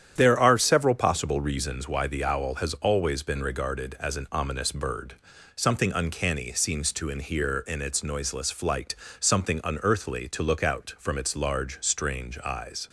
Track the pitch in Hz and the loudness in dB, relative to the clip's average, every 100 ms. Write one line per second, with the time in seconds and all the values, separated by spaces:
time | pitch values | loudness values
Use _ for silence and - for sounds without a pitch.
0 | - - 127 120 127 120 - 151 139 123 | -8 6 6 8 8 8 6 6 6 4
1 | - 80 78 71 73 69 69 64 65 69 | 4 2 0 0 0 -2 -2 -4 -4 -2
2 | 69 69 69 71 67 65 82 - 104 104 | -2 -2 -2 0 -2 -2 -4 0 2 4
3 | 85 69 - 71 67 65 67 65 65 - | 2 -2 -4 -4 -2 -2 -4 -4 -8 -6
4 | 78 78 67 78 69 65 60 71 67 58 | -6 -6 -4 -4 -2 -2 -4 -2 -4 -4
5 | 62 - - - - - 123 120 104 87 | -10 -18 -20 -20 -18 -2 0 2 0 0
6 | 85 - 90 73 60 - - 76 73 - | -2 0 -2 -2 -4 -2 -2 0 -2 -2
7 | 76 69 69 78 69 69 - 78 71 - | -6 -6 -4 -2 0 -2 -4 -6 -2 -4
8 | 76 73 71 67 67 - 85 69 - - | -4 -4 -4 -4 -6 -4 -2 -2 -4 -12
9 | - - - 101 92 80 87 73 101 107 | -12 -2 2 2 2 -2 -2 0 2 2
10 | - 64 62 - 78 78 78 65 - - | 0 -6 -6 -2 0 2 0 -2 -8 -8
11 | - 71 67 76 71 67 65 - - - | -4 -4 -4 -2 -2 -2 -4 -4 -2 0
12 | 73 65 62 65 67 67 62 - - | -2 -4 -8 -8 -6 -6 -8 -10 -10